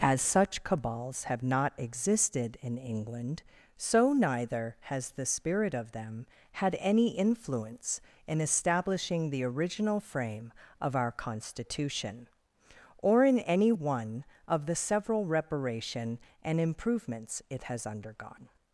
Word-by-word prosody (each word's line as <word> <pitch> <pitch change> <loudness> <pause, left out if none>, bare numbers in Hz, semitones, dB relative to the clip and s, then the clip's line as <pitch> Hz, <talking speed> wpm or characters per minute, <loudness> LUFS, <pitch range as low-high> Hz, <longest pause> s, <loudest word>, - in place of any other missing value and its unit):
As 135 -1 +6
such 190 +6 +4
cabals 125 - -3
have 125 0 -3
not 130 +2 +2
existed 125 - +1
in 120 -2 -5
England, 120 +4 -6 0.3
so 240 +5 +5
neither 120 - +1
has 135 -3 -5
the 135 - -7
spirit 185 - +1
of 115 -2 -5
them 110 +1 -10 0.3
had 190 -2 +1
any 225 +5 +5
influence 140 - -1 0.3
in 155 0 -1
establishing 175 +1 +2
the 135 -2 -2
original 180 - 0
frame 115 - -5 0.3
of 145 - -1
our 125 -3 +2
Constitution, 120 0 -6 0.7
or 225 +7 +7
in 265 -2 +7
any 205 +2 +4
one 135 - -2 0.2
of 165 -3 +1
the 170 - 0
several 210 +2 +1
reparation 125 -7 -2 0.2
and 160 +1 0
improvements 165 - -2
it 130 -2 -8
has 120 -3 -6
undergone. 105 +1 -12
135 Hz, 125 wpm, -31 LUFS, 120-185 Hz, 0.7 s, or